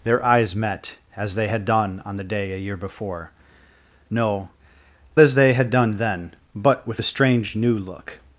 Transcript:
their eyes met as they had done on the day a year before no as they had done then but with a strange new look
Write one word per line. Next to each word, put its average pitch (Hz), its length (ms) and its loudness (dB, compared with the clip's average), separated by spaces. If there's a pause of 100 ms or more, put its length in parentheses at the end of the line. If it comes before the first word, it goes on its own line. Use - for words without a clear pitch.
their 123 220 0
eyes 120 300 4
met 104 380 -6 (220)
as 98 200 -6
they 110 120 0
had 107 180 -4
done 104 400 0
on 101 120 -8
the 98 60 -8
day 98 300 -6
a 95 40 -8
year 98 200 -8
before 90 540 -10 (760)
no 107 400 -2 (720)
as 139 160 8
they 131 180 6
had 120 160 0
done 113 280 0
then 92 340 -6 (240)
but 123 320 2
with 113 140 -6
a 110 40 -6
strange 123 520 0
new 113 220 2
look 92 420 -12 (200)